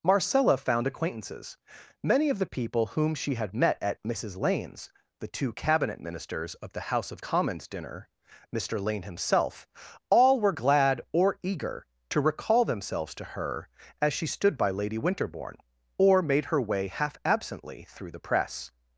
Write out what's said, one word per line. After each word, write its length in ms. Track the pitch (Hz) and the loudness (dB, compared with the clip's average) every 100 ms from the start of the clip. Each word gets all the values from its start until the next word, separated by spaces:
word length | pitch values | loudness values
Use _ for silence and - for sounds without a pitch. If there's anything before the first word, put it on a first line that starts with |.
Marcella 540 | - 196 - 262 240 131 | 4 4 4 4 4 4
found 300 | - 117 123 | 2 2 0
acquaintances. 680 | - 170 117 - 60 - - _ - - _ | -2 -4 -4 -10 -12 -12 -18 _ -20 -20 _
Many 280 | 151 262 302 | 2 4 4
of 100 | 208 | 0
the 100 | 190 | -2
people 380 | - 113 120 110 | -2 0 0 0
whom 260 | - 156 | 2 0
she 220 | 156 - | 0 -2
had 180 | 117 104 | -2 -2
met 240 | 107 160 - | 2 0 2
at 200 | 101 - | -4 -4
Missus 320 | 110 113 107 | -4 -6 -6
Lane's, 560 | 90 143 170 85 - - _ _ _ | -2 -2 0 -4 -12 -18 _ _ _
the 80 | 107 | -10
two 260 | - 147 | -4 -6
Cabinet 480 | - - 160 127 - | -2 0 2 2 -4
Ministers 540 | 82 85 - 85 82 - | -8 -8 -6 -6 -6 -10
of 80 | 101 | -10
the 160 | 98 - | -10 -4
House 240 | 123 - | -4 -4
of 100 | - | -12
Commons 480 | - 170 151 85 - | -2 -2 0 -4 -8
dinner, 440 | 92 76 90 - _ _ - _ | -10 -8 -12 -16 _ _ -20 _
Mister 260 | 117 - 110 | -6 -4 -2
Lane 260 | 98 107 | -2 -4
himself 600 | 90 87 - 185 71 - - - - - _ | -6 -8 0 2 0 -6 -20 -20 -20 -20 _
all 280 | 220 262 269 | 6 6 6
were 140 | 208 | 2
glad 520 | 156 127 143 135 131 - | 2 2 4 4 2 0
or 260 | 170 190 - | 2 2 2
eager 420 | 92 85 87 57 - _ _ | -6 -4 -4 -6 -14 _ _
to 100 | 151 | 0
recall 460 | 143 - - 226 202 | 2 -2 2 2 4
themselves 480 | 107 - 92 78 | -2 -4 -4 -4
to 240 | - 98 - | -8 -10 -6
her 320 | 76 64 - _ - _ | -4 -6 -10 _ -20 _
as 120 | 151 | -2
she 120 | - 160 | -2 -6
stood 320 | - 202 143 | 0 0 2
by 140 | 101 | 0
Lady 260 | 95 104 110 | 0 -2 -2
Winterbourne, 600 | 147 196 101 80 58 - _ _ _ - | -2 -2 -4 -4 -10 -12 _ _ _ 2
or 280 | 196 190 | 6 6
made 220 | 156 139 - | 4 0 2
her 140 | 156 | 0
way 280 | 104 98 95 | 2 0 -2
half 280 | - 147 - | -2 -4 -2
absently 600 | 160 214 - 101 73 62 | 0 0 -2 -10 -10 -14
through 260 | - - 90 | -16 -12 -12
the 160 | 80 - | -12 0
press. 460 | 110 71 - - _ _ | 0 0 -6 -14 _ _